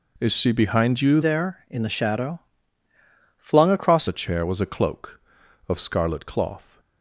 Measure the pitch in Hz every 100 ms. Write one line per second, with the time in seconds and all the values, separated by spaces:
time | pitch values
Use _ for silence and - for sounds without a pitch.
0 | _ _ 117 110 127 117 104 113 117 127
1 | 139 151 156 156 185 - _ 123 110 -
2 | 110 110 131 170 _ _ _ _ _ _
3 | _ _ _ _ - 151 170 196 - 165
4 | - - - 85 85 92 98 - 90 -
5 | - - _ _ _ _ - 87 - 92
6 | 82 76 - - 90 85 - _ _ _